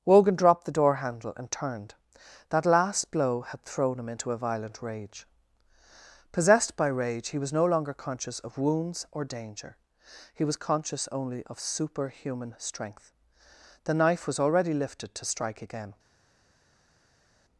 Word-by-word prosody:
Wogan 200 +1 +9
dropped 175 -1 +6
the - - -5
door 145 -3 +5
handle 125 -4 -6
and 125 0 -12
turned. 120 -8 -5 0.6
That 160 +1 +2
last 175 +3 +4
blow 130 -6 +1
had 125 - -12
thrown 130 -3 -2
him 115 -1 -8
into 115 +1 -5
a 120 - -2
violent 110 -1 -5
rage. 110 -3 -10 1.0
Possessed 210 +6 +6
by 155 - +2
rage, 120 -3 -2
he 150 - -5
was 140 +1 -4
no 160 +2 +4
longer 160 -5 +1
conscious 125 -3 -7
of 115 +3 -14
wounds 160 +5 -1
or 150 - -5
danger; 115 -6 -11 0.6
he - - -2
was 150 0 0
conscious 150 -3 -2
only 130 -3 -5
of 120 - -15
superhuman 135 -5 -5
strength. 110 -2 -9 0.7
The 155 - 0
knife 165 +2 +3
was 145 -2 -3
already 165 +4 +3
lifted 140 -2 -5
to - - -9
strike 110 -1 -3
again. 105 -4 -11
140 Hz, 150 wpm, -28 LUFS, 120-160 Hz, 1.0 s, Wogan